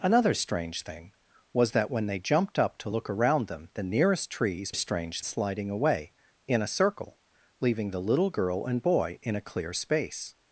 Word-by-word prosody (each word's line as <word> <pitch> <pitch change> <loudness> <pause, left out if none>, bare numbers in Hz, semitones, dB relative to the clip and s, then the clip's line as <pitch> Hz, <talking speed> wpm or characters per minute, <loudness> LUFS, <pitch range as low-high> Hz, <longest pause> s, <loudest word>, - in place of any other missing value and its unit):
Another 215 +3 +6
strange 85 -1 -2
thing 85 +2 -13 0.4
was 120 -2 +4
that 110 -2 +2
when 110 -3 -1
they 100 -1 -2
jumped 155 - +1
up - - +2
to - - -6
look 110 +2 -3
around 120 +3 +3
them 80 +2 -10
the 105 - -6
nearest 180 - +2
trees 100 -4 -2
strange 85 0 -2
sliding 100 -2 -3
away, 90 -7 +1 0.3
in 120 -4 +3
a 105 - -1
circle, 200 +2 0 0.4
leaving 110 -5 +1
the 90 -1 -4
little 145 - +3
girl 90 - -1
and 125 -1 -1
boy 175 0 +2
in 110 -4 -2
a 105 - -2
clear - - -6
space. - - -2
105 Hz, 185 wpm, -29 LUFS, 95-125 Hz, 0.4 s, Another